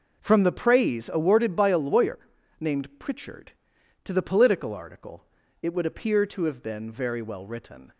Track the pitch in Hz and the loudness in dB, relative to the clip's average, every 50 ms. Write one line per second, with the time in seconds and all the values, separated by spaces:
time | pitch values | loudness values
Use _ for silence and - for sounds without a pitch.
0 | _ _ _ _ - - 214 208 190 180 - - - 233 240 269 240 151 120 117 | _ _ _ _ 2 4 4 6 6 2 0 2 2 4 4 4 4 2 -2 -4
1 | 110 - - 160 160 175 208 220 233 214 170 208 202 202 185 160 143 139 170 240 | -6 -4 -4 0 2 4 4 4 2 0 0 2 2 2 2 2 0 2 2 2
2 | 233 113 - - _ _ _ _ _ _ _ _ 156 160 143 139 135 139 - _ | 2 2 -4 -8 _ _ _ _ _ _ _ _ -4 -2 -2 -2 -4 -8 -14 _
3 | - - - - - - - - - - _ _ _ _ _ _ _ _ _ _ | -8 -8 -8 -8 -10 -16 -16 -16 -20 -20 _ _ _ _ _ _ _ _ _ _
4 | _ - 180 185 - - 185 202 240 247 196 - - 113 104 90 85 82 92 _ | _ -2 -2 -2 0 2 4 6 6 6 4 0 -2 -8 -8 -8 -10 -14 -16 _
5 | - 85 85 - _ _ _ _ _ _ _ _ - 170 170 180 165 160 - - | -16 -16 -16 -16 _ _ _ _ _ _ _ _ -6 -4 -4 -2 -4 -4 -6 -4
6 | - 220 214 208 208 202 - - 170 160 135 123 - 110 107 107 110 113 110 120 | -2 0 2 2 0 0 -2 -2 -2 -2 -2 -4 -8 -8 -6 -6 -8 -10 -6 -4
7 | 131 120 120 120 113 107 104 92 98 101 117 117 - - - 65 65 - _ | -4 -4 -4 -4 -6 -8 -8 -10 -8 -10 -10 -10 -10 -14 -20 -20 -20 -20 _